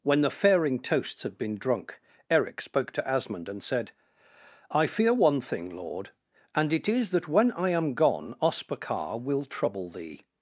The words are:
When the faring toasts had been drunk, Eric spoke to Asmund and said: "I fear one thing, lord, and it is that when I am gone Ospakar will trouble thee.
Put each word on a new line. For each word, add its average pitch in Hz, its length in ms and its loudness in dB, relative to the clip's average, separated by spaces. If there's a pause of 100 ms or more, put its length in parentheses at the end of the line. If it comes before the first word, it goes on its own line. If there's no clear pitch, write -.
When 143 180 4
the 143 100 2
faring 165 480 2
toasts - 420 -2
had 104 160 -6
been 107 200 -4
drunk, 110 440 -2 (280)
Eric 139 340 0
spoke - 320 -2
to - 160 -4
Asmund 104 400 -4
and 101 160 -8
said: 120 260 -4 (800)
"I 156 160 2
fear 226 260 2
one 160 280 4
thing, 92 340 -6
lord, 87 360 -8 (440)
and 156 180 2
it 160 160 0
is 226 220 0
that 175 160 0
when 202 240 4
I 185 200 -2
am 160 240 0
gone 101 460 0
Ospakar 113 760 -2
will 139 260 -2
trouble 101 460 -4
thee. 80 300 -10 (220)